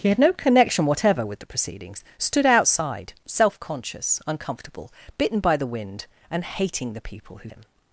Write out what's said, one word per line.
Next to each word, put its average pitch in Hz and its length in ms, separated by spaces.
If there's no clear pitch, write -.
He 202 80
had 202 80
no 311 160
connection 247 540
whatever 147 400
with 104 140
the - 40
proceedings, 92 560
stood - 300
outside, 160 640
self - 320
conscious, - 680
uncomfortable, - 680
bitten 226 200
by 170 180
the 139 100
wind, 104 400
and 170 120
hating 151 500
the 110 140
people 98 360
who 113 80
him. 110 180